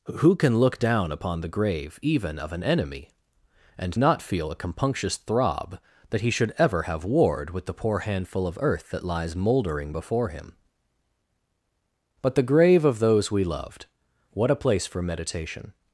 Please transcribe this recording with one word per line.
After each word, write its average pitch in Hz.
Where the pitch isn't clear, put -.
Who -
can 120
look 123
down 113
upon 85
the 82
grave 87
even 98
of 80
an 87
enemy, 98
and 90
not 139
feel 80
a 73
compunctious 98
throb 104
that 101
he 117
should 110
ever 104
have 82
warred 90
with 90
the 87
poor 104
handful 95
of 87
earth 113
that -
lies 82
mouldering 87
before 113
him? -
But 131
the 139
grave 160
of 123
those 110
we 98
loved -
what 120
a 139
place 104
for -
meditation! 82